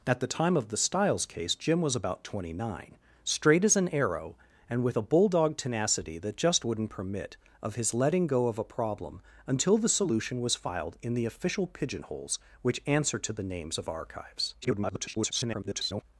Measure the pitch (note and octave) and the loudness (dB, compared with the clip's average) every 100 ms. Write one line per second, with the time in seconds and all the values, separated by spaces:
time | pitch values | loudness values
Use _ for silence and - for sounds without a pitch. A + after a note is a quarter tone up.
0 | - B2 B2+ - E3 E3+ G#2+ G#2+ - F3+ | 0 0 -2 0 2 2 0 -2 0 2
1 | G3 B2 - - E2+ - - E3 D#3 B2+ | 2 2 -2 -6 -4 -2 0 2 2 2
2 | G2 - - G#2 E2+ E2 A2+ D#2 - - | 0 -4 -6 -6 -6 -4 -4 -6 -10 -20
3 | _ - - - D#3 E3 G#3 G3+ F3+ D3 | _ -10 -6 4 6 8 6 4 4 2
4 | A#2 D#2+ E2 - - - - A#2+ B2 A#2 | 2 0 -6 -14 -20 -20 -4 0 2 0
5 | G#2+ D#3+ G3+ F3 D#3 D#3 C3 A2+ G#2+ - | 4 6 6 6 2 0 -2 0 2 0
6 | D#2+ E2 G2+ - E3 F3 A#2 A2 A2 - | -2 -6 -6 2 2 4 0 -2 -2 -4
7 | F#2+ G2 - - _ _ G#2+ G#2 A2+ A#2 | -6 -6 -6 -12 _ _ -6 -2 -2 2
8 | C3+ F#3 E3+ B2+ A#2+ A2 - - A2 G#2 | 2 2 2 2 2 -2 -6 -2 -4 -4
9 | D#2+ E2 - - - C3 F#3 G#3+ A3 - | -8 -12 -20 -14 -2 0 4 4 4 2
10 | G3 A2+ - B2+ A#2+ - F2 F2+ D#2+ - | 2 2 0 -4 -2 -2 -4 -4 -6 -6
11 | A#2+ A#2+ A#2 - F3+ - F3+ - C3+ F2+ | -2 -2 -2 -2 -4 -2 -4 -4 -6 -6
12 | - C#2+ C#2 - - - B2 - - D3 | -8 -10 -6 -8 -8 -2 0 0 0 0
13 | D3 A2+ - A2 G2 F2+ D#2 F#2 F#2 D#2+ | 0 -4 -6 -6 -6 -6 -6 -6 -6 -8
14 | D2+ - - - - - - G#2 F#2+ G2 | -10 -14 -14 -6 -6 -2 -2 0 -2 -4
15 | - A2 G#2+ - A#2+ A2 G2 - - - | -6 -4 -2 -2 -4 -4 -6 -6 -4 -6
16 | - | -8